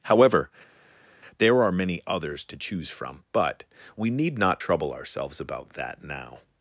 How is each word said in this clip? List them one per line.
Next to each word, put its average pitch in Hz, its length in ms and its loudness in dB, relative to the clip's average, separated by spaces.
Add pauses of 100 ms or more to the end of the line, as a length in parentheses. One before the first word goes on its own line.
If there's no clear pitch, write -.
However, 110 460 6 (880)
there 120 260 6
are 98 80 4
many 90 340 -2
others 82 400 -6
to 87 120 -14
choose 85 320 -8
from; 65 420 -14
but 85 320 -2 (320)
we 113 140 -4
need 143 280 -2
not 95 220 0
trouble 78 360 -2
ourselves 65 460 -8
about 65 320 -10
that 62 320 -12
now. 65 360 -14 (220)